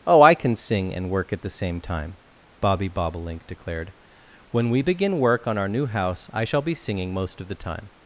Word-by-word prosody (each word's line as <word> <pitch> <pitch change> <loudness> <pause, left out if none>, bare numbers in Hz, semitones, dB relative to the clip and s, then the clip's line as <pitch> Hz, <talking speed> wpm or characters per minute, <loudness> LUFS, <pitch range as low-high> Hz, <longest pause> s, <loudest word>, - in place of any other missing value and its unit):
"Oh, 160 -3 +10
I 155 +3 +12
can 125 -7 0
sing 100 -4 0
and 90 +1 -5
work 95 -1 -2
at - - -4
the - - -6
same 85 -1 -3
time," 85 +1 -7 0.4
Bobby 100 -1 +1
Bobolink 85 -2 -6
declared. 85 +3 -9 0.6
"When 120 0 +1
we 125 +3 +3
begin 180 +2 +1
work 120 -1 +3
on 110 -2 0
our 100 0 0
new 130 +8 -1
house 90 -6 -3
I 110 +1 -1
shall 145 +6 +1
be 165 +3 -2
singing 95 -9 -3
most 95 -1 -5
of - - -12
the - - -6
time." - - -10
100 Hz, 215 wpm, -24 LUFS, 90-125 Hz, 0.6 s, I